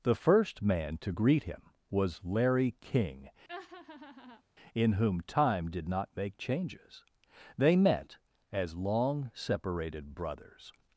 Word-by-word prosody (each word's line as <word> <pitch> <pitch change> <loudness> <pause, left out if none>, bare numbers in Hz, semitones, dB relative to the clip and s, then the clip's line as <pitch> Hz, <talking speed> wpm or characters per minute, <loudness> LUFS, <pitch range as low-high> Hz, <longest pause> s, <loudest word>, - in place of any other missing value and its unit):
The 120 -2 +4
first 190 - +4
man 85 -7 0
to 100 - -5
greet 125 - +4
him - - -12 0.2
was 95 -4 -1
Larry 125 +5 +2
King, 70 - -3 1.4
in 115 -2 +3
whom 100 -4 +1
time 105 - +1
did 85 -1 -7
not 95 +2 -3
make 100 +1 -5
changes. 155 +7 -6 0.5
They 155 +7 +6
met 195 +1 +3 0.3
as 90 -4 -3
long 120 +9 -1
separated 80 -5 -5
brothers. - - -10
100 Hz, 120 wpm, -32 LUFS, 85-130 Hz, 1.4 s, They